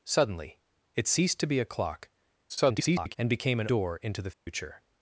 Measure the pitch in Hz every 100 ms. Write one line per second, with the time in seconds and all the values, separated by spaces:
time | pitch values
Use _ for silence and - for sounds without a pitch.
0 | - - 123 87 73 - _ _ _ -
1 | - - 180 - 156 135 117 - 87 76
2 | - _ _ _ _ - 139 110 - 175
3 | 82 - 117 117 - 123 110 117 92 85
4 | 113 101 95 - - - 76 - _ _